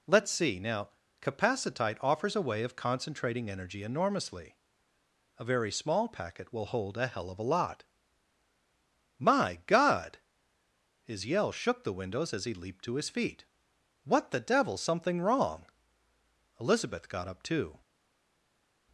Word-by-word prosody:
"Let's 205 +1 +7
see, 170 - +2
now. 105 -1 -3 0.3
Capacitite 205 - +1
offers 155 +10 +2
a 215 - +3
way 110 - -1
of 125 +1 -5
concentrating 125 -2 -2
energy 95 +1 -8
enormously... 150 - -2 0.8
a - - -11
very 120 -4 +1
small 160 - +1
packet 95 - -11
will 110 -3 -4
hold 100 -4 -3
a 125 +3 +1
hell 95 -7 -8
of 95 - -12
a - - -5
lot - - +1 1.3
My 90 -1 +5
God!" - - +5 0.8
His 105 -3 -7
yell 200 - +2
shook 245 +1 -1
the 95 - -4
windows 95 - -3
as 105 -4 -3
he 120 - -3
leaped 95 0 -12
to 120 - -4
his 145 +1 -1
feet. 240 - -3 0.6
"What 290 +2 +3
the - - +1
devil 270 +3 +3
something 170 +2 0
wrong?" 215 +9 +2 1.0
Elizabeth - - +1
got - - -5
up - - -12
too. - - -2
125 Hz, 140 wpm, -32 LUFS, -, 1.3 s, Let's